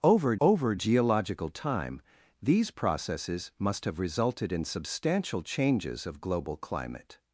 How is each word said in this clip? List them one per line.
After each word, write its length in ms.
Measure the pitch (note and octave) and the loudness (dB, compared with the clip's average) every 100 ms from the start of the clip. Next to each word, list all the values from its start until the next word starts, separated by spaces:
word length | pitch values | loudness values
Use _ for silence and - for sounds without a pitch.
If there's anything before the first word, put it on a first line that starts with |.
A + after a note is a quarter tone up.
Over 320 | D#3 G#3+ C#3 G#2+ | 6 6 4 4
over 340 | E3+ G#3 B2+ | 4 4 2
geological 760 | F#2+ G#2+ A#2+ A#2+ A2 G#2 F#2+ E2 | 0 4 4 4 2 0 -4 -6
time, 500 | - D3+ A#2 B1+ C2+ _ _ _ _ | -4 -4 -2 -4 -10 _ _ _ _
these 280 | G#2+ G3 A3+ | 2 2 2
processes 800 | - G#2 D#2+ - D#2 - F2 - _ | -2 0 0 -2 -6 -4 -6 -8 _
must 260 | G2+ G2 | -2 0
have 160 | G#2+ E2 | -4 -2
resulted 540 | F#2 E2+ A#2 - G2 | -2 0 0 0 -2
in 100 | F2 | -2
substantial 800 | D#2 F2 D#2 - D#3 F#3+ F3+ F#2+ | -2 -6 -8 -4 0 0 -2 -6
changes 640 | E2 - C#3 B2 D2+ A#1+ F2+ | -4 0 2 2 0 -6 -8
of 160 | D2 | -8
global 340 | F#2 F2 C#2+ D2+ | -2 -2 -2 -8
climate. 640 | - D#2 B1 A#1+ - - _ | -6 -6 -6 -10 -14 -20 _